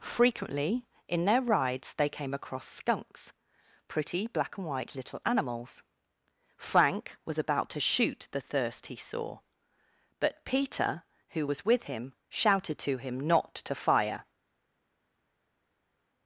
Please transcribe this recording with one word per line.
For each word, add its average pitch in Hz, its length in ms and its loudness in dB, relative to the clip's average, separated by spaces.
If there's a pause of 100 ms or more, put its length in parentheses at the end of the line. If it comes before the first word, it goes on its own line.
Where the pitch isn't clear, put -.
Frequently, 226 840 0 (200)
in 170 180 0
their 226 160 4
rides, 147 520 0
they 147 160 2
came 135 240 -4
across - 340 -6
skunks, - 640 -4 (560)
pretty 175 400 -2
black - 300 -4
and 190 80 -6
white 135 300 -6
little 135 300 -8
animals. 127 580 -2 (760)
Frank 170 680 2
was 156 160 -2
about 143 300 0
to - 100 -6
shoot - 520 2
the 143 100 -2
thirst 123 460 -2
he 123 80 -10
saw, 110 440 -6 (800)
but - 240 -2
Peter, 262 600 0 (260)
who 151 180 -2
was 143 200 -2
with 233 180 4
him, 127 300 -6 (160)
shouted 196 500 2
to 135 180 0
him 127 220 -4
not 160 360 2
to - 200 -4
fire. 107 500 2 (2000)